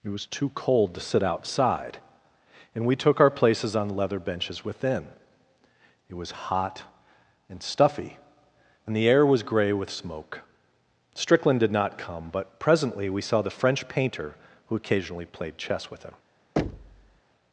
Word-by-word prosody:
It 105 - -8
was 100 0 -6
too 140 +7 -3
cold 105 -9 +2
to - - -10
sit - - 0
outside, - - -1 0.7
and 115 +1 -4
we 125 +2 +4
took 145 +2 +3
our 145 -2 +10
places 115 -5 +2
on 105 -2 -1
leather 100 0 -2
benches 85 0 -6
within. 130 +5 -3 1.0
It - - -14
was 85 -1 -9
hot 95 0 -4 0.7
and - - -16
stuffy, - - +1 0.7
and 110 - -4
the 110 +1 +3
air 140 +5 +8
was 135 -5 +4
gray 105 -2 +2
with 100 -1 -3
smoke. 80 -3 -10 0.7
Strickland 160 -6 +4
did 110 -2 +3
not 100 -2 0
come, 85 -3 -10
but 95 +1 -6
presently 135 -11 +2
we 100 +1 -3
saw 110 +1 +1
the 100 - -5
French 130 0 +1
painter 125 - -3 0.3
who - - -3
occasionally 90 -5 -3
played 85 -2 -11
chess - - -5
with - - -16
him. - - -16
105 Hz, 155 wpm, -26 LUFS, 95-130 Hz, 1.0 s, our